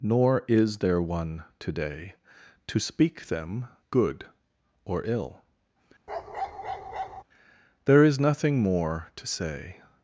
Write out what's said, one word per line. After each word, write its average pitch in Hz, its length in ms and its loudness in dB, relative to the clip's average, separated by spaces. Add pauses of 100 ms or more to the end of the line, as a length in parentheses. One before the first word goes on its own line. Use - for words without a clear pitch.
Nor 123 460 4
is 110 320 4
there 90 220 2
one 82 420 -4 (160)
today 78 560 -6 (520)
To - 120 -2
speak - 480 -2
them 90 400 -6 (220)
good 92 360 0 (600)
or 90 200 -4
ill: 104 360 -4 (2500)
There 143 180 8
is 143 140 4
nothing 143 440 0
more 82 540 0
to - 100 -14
say. 80 540 -8 (220)